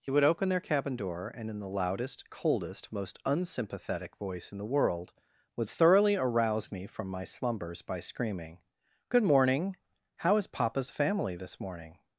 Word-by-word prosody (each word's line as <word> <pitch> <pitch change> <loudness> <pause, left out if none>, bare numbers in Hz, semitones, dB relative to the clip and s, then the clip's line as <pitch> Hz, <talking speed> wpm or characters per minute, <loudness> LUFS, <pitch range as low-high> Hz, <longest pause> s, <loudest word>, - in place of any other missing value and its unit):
He 135 - -5
would 145 +1 +5
open 170 +6 +4
their 185 -1 +2
cabin 140 -3 0
door 90 -5 -4
and 110 -2 -8
in 105 -1 -6
the 100 - -7
loudest, 100 +7 -2
coldest, - - -2
most 100 -3 -4
unsympathetic 140 - -2
voice 95 -3 -5
in 100 - -8
the 105 +5 -6
world, 90 -11 +1 0.5
would 115 -3 -2
thoroughly 200 +5 +7
arouse 115 - +1
me 95 -1 -6
from 100 -1 -7
my 95 0 -5
slumbers 95 -9 -2
by 90 - -5
screaming: 90 -5 -3 0.5
"Good 245 -1 +5
morning. 140 +4 +4 0.4
How 200 +5 +4
is 205 - 0
papa's 125 +1 0
family 145 - 0
this 90 +1 -6
morning?" 85 -4 -9
115 Hz, 165 wpm, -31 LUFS, 95-145 Hz, 0.5 s, thoroughly